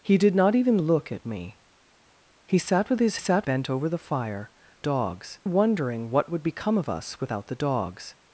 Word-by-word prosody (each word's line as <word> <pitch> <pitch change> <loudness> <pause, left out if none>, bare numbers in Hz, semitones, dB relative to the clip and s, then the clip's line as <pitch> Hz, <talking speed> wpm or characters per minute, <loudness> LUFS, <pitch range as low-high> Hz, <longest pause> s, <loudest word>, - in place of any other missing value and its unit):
He 195 -2 +5
did 205 0 +5
not 195 +3 +5
even 250 -3 +5
look 165 -4 +2
at - - -9
me. 100 -6 -9 0.9
He 185 - +4
sat 185 +5 +1
with 255 -2 +2
his 225 -3 +3
sat 190 -1 +1
bent 135 0 -1
over 135 +5 -1
the 175 - -2
fire; 115 -10 -5 0.3
dogs 120 -11 -3
wondering 175 - +1
what 145 +5 +1
would 170 -2 -3
become 210 +6 -1
of 175 -7 -1
us - - -6
without 110 -6 -5
the 130 - -6
dogs. 125 -10 -3
155 Hz, 185 wpm, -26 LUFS, 125-195 Hz, 0.9 s, He